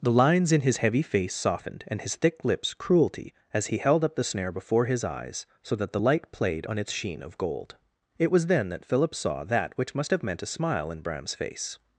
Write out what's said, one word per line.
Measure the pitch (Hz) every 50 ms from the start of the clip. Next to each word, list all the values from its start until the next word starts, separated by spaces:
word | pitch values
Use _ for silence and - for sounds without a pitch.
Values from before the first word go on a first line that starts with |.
| -
The | 123
lines | 117 120 127 147 170 185 180 151
in | 160 151
his | 123 139 120
heavy | - - 110 110 131 165
face | - - 101 92 90 -
softened | - - 104 87 - - - - - -
and | - 110 104
his | - - -
thick | - - 170 - - -
lips | 127 98 - - - -
cruelty | _ - - 180 170 139 95 - - - - _ _ _ _ -
as | 107 104
he | - 113
held | 104 - 139 151 165 160
up | 156 -
the | - 123
snare | - - 101 92 92
before | 90 92 - - 113 117 123
his | 117 127 120 110
eyes | 87 71 60 62 64 - - - _ _ _
so | _ - 127
that | 101 104 92 -
the |
light | 104 104 127 147 165 - _
played | - - 117 92 80 78 -
on | - 110
its | 104 104 -
sheen | - - - 101 80 71
of | 69 76 - -
gold. | 95 85 71 57 - _ - _ _ _ _ _ _ _ _ -
It | 165 165
was | 180 180 165
then | 165 185 139 101 90
that | 87 - -
Philip | - 127 127 160 160 -
saw | - - 92 73 69 76
that | 90 117 110 85 - - -
which | 127 - -
must | 135 147 -
have | 190 170 -
meant | 104 87 - 87
a |
smile | - - - 160 165 139 85 76 80
in | 85 80
Bram's | 80 85 80 71 69 - -
face. | - 76 - - - - - - _ _ _ _